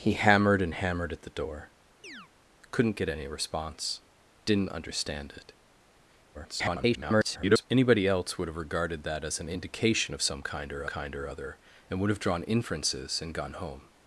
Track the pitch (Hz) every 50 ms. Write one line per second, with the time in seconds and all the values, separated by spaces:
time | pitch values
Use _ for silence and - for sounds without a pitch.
0 | - - 101 - - 107 101 101 101 101 101 95 95 82 80 - 98 90 87 87
1 | 85 80 78 - - - - - 71 76 76 76 - - - _ _ _ _ _
2 | - - 285 226 - _ _ _ _ _ _ _ - _ - - 120 113 104 -
3 | 92 82 76 78 73 69 76 76 - - - 80 78 80 73 - - - - -
4 | _ _ _ _ _ _ _ _ _ - 107 101 98 87 - 82 76 - - -
5 | - - 76 73 71 69 - - - - - _ _ _ _ _ _ _ _ _
6 | _ _ _ _ _ _ _ - - - - - - 95 87 82 - 120 117 -
7 | - - 110 107 107 - - - 92 95 107 113 - - 120 131 131 123 117 107
8 | 92 98 98 90 90 - - - 90 82 78 82 82 76 87 82 85 82 82 78
9 | 73 82 78 76 76 78 - - 87 78 92 92 - 78 - - - 113 110 -
10 | - - - - - - 80 71 - - - 76 73 71 71 69 69 - - 78
11 | 71 71 69 69 69 71 - - 69 67 - - _ - - - - - 95 92
12 | 98 104 107 101 - 104 87 85 80 - 110 117 113 - 90 76 71 - - 67
13 | 65 71 - - - 82 78 - 73 71 - - 92 80 69 69 - - _ _
14 | _